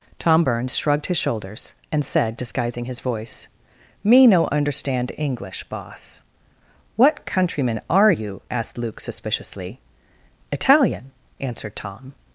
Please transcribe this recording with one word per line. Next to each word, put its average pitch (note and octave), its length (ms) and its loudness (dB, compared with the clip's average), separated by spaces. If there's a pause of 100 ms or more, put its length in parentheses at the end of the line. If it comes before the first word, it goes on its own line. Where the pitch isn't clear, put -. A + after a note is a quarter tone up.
(180)
Tom E3 260 4
Burns B2 340 0
shrugged D3 320 0
his F3 100 0
shoulders, G#2+ 560 -4 (180)
and D3+ 140 2
said, A#2+ 300 0
disguising A#2+ 500 -4
his B2+ 140 -4
voice, A#2 480 -4 (560)
"Me B3 240 8
no F3 240 6
understand C#3+ 680 -2
English, B2 460 -6
boss." - 580 -6 (720)
"What C#4 300 4
countryman C3+ 540 0 (100)
are G3+ 220 4
you?" G#2 400 -2
asked A#2 280 -4
Luke A#2 220 -4
suspiciously. G#2 760 -6 (760)
"Italian," C#3 600 2 (280)
answered A#2+ 360 -6
Tom. A#2 380 -10 (200)